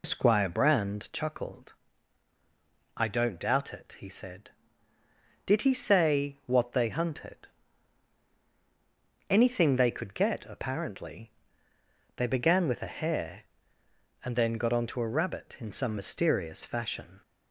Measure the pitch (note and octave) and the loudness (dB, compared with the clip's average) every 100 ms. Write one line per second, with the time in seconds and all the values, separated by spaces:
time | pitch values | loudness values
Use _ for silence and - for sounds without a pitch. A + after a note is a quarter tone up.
0 | - - B2 G#2+ G2 G2 C#3 C3 G2+ G#2 | -4 2 4 4 2 2 4 4 0 -4
1 | - - D#3 - F#2 - - - _ _ | -8 -6 -6 -6 -10 -10 -20 -20 _ _
2 | _ _ _ _ _ _ _ _ _ - | _ _ _ _ _ _ _ _ _ -4
3 | A2+ A#2 A#2+ F2+ G#2 C3+ - - - - | -2 0 0 -2 0 0 0 -14 -16 -16
4 | F#2+ - F#2+ F#2 - _ _ _ _ _ | -12 -10 -10 -14 -20 _ _ _ _ _
5 | _ _ _ _ - G#3 C4+ C4 - F#3+ | _ _ _ _ 2 4 4 2 4 4
6 | D#3+ C#3+ C#3+ C#3 - B2+ A#2+ B2+ A#2 A#2 | 6 4 0 -8 2 2 4 0 0 0
7 | E3+ C#3+ - - - _ _ _ _ _ | -2 -4 -12 -16 -20 _ _ _ _ _
8 | _ _ _ _ _ _ _ _ _ _ | _ _ _ _ _ _ _ _ _ _
9 | _ _ _ G3 A#3+ - D#3 B2+ B2 - | _ _ _ 4 4 4 2 4 2 0
10 | G#2 - G#3+ - - G2+ - C#3 D3+ F#2+ | -10 -2 0 0 -8 -8 -6 -4 -6 -8
11 | E2 E2+ A2+ _ _ _ _ _ _ _ | -12 -12 -16 _ _ _ _ _ _ _
12 | _ - A#2+ B2+ D#3 F#3 E3+ A#2 F#2 - | _ -4 -2 0 2 2 2 -2 -4 -6
13 | D#3+ C3 D#2+ G2 _ _ _ _ _ _ | -4 -2 -4 -10 _ _ _ _ _ _
14 | _ _ B2+ B2 A#2 A2+ A#2 A#2+ A#2 B2 | _ _ -4 0 0 0 0 0 -2 -4
15 | A2+ C3 F3+ E2+ - - A2+ - B2 G#2+ | -2 -2 -2 -6 -12 -10 -6 -2 -2 -2
16 | - - F3 A2+ E2 D#2+ - A#2+ A2 - | -6 0 0 2 -2 -8 -6 -6 -6 -8
17 | E2 F#2+ _ _ _ | -12 -20 _ _ _